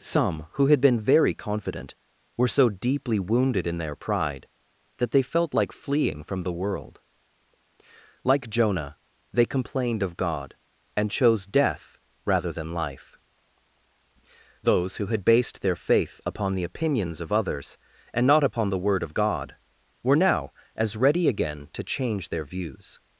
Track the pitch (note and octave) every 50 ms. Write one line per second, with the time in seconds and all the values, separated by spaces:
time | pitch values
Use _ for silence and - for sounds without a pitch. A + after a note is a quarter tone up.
0 | - - - D#3 B2+ G2 D#2+ D#2 D#2 - - - C#3 C#3 D3+ C3 B2+ C3 B2 A2+
1 | G#2 A#2 C#3 D#3+ D3+ G#2 E2 - - G#2+ G#2 G#2+ - F#2+ - D2+ C#2 - - _
2 | _ _ _ _ _ _ _ - B2+ B2 - - C3 A#2 G2+ F#2+ - B2 C#3 C#3+
3 | _ B2 A2+ G2+ F#2 F2+ A2+ B2 C3 C3+ A#2 G2 E2 E2+ E2+ E2+ E2 D2+ D2 _
4 | - - G#2 F#2+ E2 D2 C#2+ C2+ - _ _ _ _ _ _ _ _ _ _ _
5 | B2 A#2 - C#3 B2+ - - E3+ E3+ D3+ - A#2+ G#2 - - - - - C#3+ D3+
6 | C#3+ G2 D#2 D2+ D2 - G2 F#2+ E2+ F2+ F2 E2+ F#2 G#2 G2 D#2 C2 - - -
7 | _ _ _ _ _ _ _ _ _ _ _ _ _ _ _ _ _ _ - -
8 | - - _ _ _ B2 C#3 D3 - A2 G#2 A#2 A2+ G#2+ G2 E2 D2 C#2+ - _
9 | _ _ _ _ _ _ - A#2+ A#2+ - - C3+ A#2+ - - C3+ B2+ A#2+ A#2 G#2
10 | G2 F2+ E2+ - G2 E2+ D#2+ D2 C#2 C2+ - _ _ _ _ _ _ _ _ G#2+
11 | G#2+ G#2 - - C3 A#2 A2+ G#2 - - - C3+ C#3 F#2+ D2+ - - - - _
12 | _ _ _ _ _ G2+ F#2+ F2+ E2 F2 D2+ E2 D#2 D#2+ E2+ F2 D#2+ D2 C2+ C2+
13 | - - - _ _ _ _ _ _ _ _ _ _ _ _ _ _ _ _ _
14 | _ _ _ _ _ _ _ _ - _ _ _ - A2+ G#2+ F#2 F2 F#2+ - -
15 | G#2 F#2+ - G2+ F#2 A#2 A#2 B2 A#2+ - - - - F#2+ F2+ - - - B2 G#2+
16 | F2+ - - - _ F2+ - - G#2+ F#2+ F#2+ F#2+ F2 E2+ _ - E3 D#3+ D3 A#2
17 | F#2 E2+ E2 D#2+ E2+ D#2 G#2 A2 G#2 F2+ D2+ C#2+ - - - _ _ _ _ _
18 | _ _ - A#2+ B2 C3 D3 D#3 C#3+ B2+ - B2 G#2+ G2+ F#2+ F#2 F2+ G2+ G2 F2+
19 | F2 D2+ D2+ - G#2 G#2+ F2+ D2 C#2 C#2 - _ _ _ _ _ _ _ _ _
20 | - B2 C#3 D#3 F#3 F#3 A#2+ D#2+ C#2 C#2 _ - - _ _ - A2+ G#2 G2 G#2+
21 | B2 C#3 D3+ F3 F3 D3 G#2+ G2 F#2 D2+ D2+ D2 D2 - - - F#2+ - - -
22 | C3 A#2+ G#2+ G2 F2+ - - E2 D#2 D2 F2+ F#2 F2+ D#2+ - - - - - -
23 | _ _ _